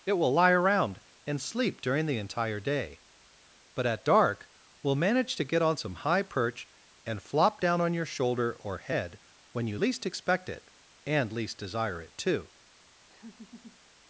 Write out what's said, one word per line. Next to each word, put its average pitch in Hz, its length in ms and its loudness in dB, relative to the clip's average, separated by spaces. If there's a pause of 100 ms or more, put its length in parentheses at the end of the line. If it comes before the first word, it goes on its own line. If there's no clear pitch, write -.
It 196 80 0
will 156 200 4
lie 180 180 6
around 180 480 2 (280)
and 147 120 -2
sleep 226 420 -4
during 143 240 0
the 143 120 0
entire 107 420 -4
day, 110 420 -4 (760)
but 123 100 -2
at 113 200 -2
dark 156 440 4 (320)
will 139 140 2
manage 220 400 0
to - 80 -2
get 165 180 0
on 160 160 2
some 92 300 -8
high 175 180 2
perch 120 460 -2 (360)
and 107 160 -4
flop 165 380 2
down 175 220 2
on 170 120 0
your 170 120 -2
shoulder 123 560 0
or 95 160 -6
head 98 420 -4 (320)
when 117 160 -2
you 104 120 -4
least 233 280 -2
expect 180 440 -2
it - 200 -12 (380)
and 139 260 0
least 113 240 -6
desire 101 440 -4
it, 82 160 -18
too. 135 320 -2 (1600)